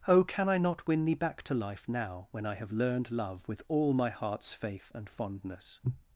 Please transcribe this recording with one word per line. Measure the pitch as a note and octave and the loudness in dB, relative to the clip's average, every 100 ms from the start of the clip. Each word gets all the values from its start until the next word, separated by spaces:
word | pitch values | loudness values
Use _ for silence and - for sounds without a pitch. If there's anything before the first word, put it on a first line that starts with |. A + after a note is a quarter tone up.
| - | 8
Oh, | F3+ | 6
can | F#3 - F#3+ | 6 0 2
I | F#3 | 4
not | F3 E3+ - | 4 2 0
win | D#3+ | 2
thee | D#3+ | 4
back | D#3+ E3 - | 2 0 -4
to | - | -2
life | C3 G2+ G2+ - | -2 0 -6 -4
now | A#2+ G#2 F2+ F#2 | -2 -2 -6 -10
when | A2+ | -6
I | G#2+ | -4
have | G2+ G#2 | -4 -4
learned | G#2+ B2 B2 A#2+ | 0 2 2 0
love | A#2 G2+ F#2 - | -2 -2 -6 -8
with | G#2 - | -8 -2
all | D#3 D3+ | 2 4
my | C3 B2 | 4 2
heart's | - G#2+ G#2+ - | -2 -4 -4 -8
faith | - G#2+ G2 - | -8 -8 -8 -12
and | - G#2 | -12 -12
fondness. | - G#2 G2 F#2+ F2+ - - B2+ B2+ - | -6 -6 -6 -8 -10 -16 -4 -4 -4 -16